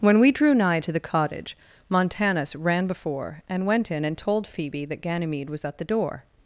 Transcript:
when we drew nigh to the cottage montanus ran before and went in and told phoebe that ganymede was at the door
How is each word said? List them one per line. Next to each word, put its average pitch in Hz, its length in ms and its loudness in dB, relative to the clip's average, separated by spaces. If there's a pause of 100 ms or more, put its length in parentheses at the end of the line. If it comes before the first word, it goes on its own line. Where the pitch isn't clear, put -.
when 208 180 6
we 262 120 8
drew 294 240 4
nigh 180 240 4
to 160 120 -4
the 160 80 -2
cottage - 560 -4 (320)
montanus 185 680 0
ran 175 320 0
before 151 600 -6
and 185 200 -2
went 220 240 0
in 151 120 -2
and 156 140 -2
told 208 300 -2
phoebe 143 380 -8
that 143 160 -8
ganymede 160 500 -4
was 151 120 -8
at 143 140 -8
the 165 80 -6
door 190 380 -2 (220)